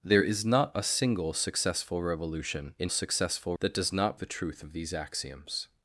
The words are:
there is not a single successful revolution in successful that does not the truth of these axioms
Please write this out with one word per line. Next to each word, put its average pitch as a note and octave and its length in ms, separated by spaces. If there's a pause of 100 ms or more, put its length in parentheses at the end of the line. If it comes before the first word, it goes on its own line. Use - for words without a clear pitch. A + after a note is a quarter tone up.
there G2+ 200
is G#2 200
not B2 300
a G2+ 80
single F#2+ 520
successful - 680
revolution D#2+ 800
in - 100
successful - 720
that F#2+ 160
does F#2 160
not G2 280
the F#2 80
truth - 360
of D#2 120
these E2 180
axioms C2+ 760 (160)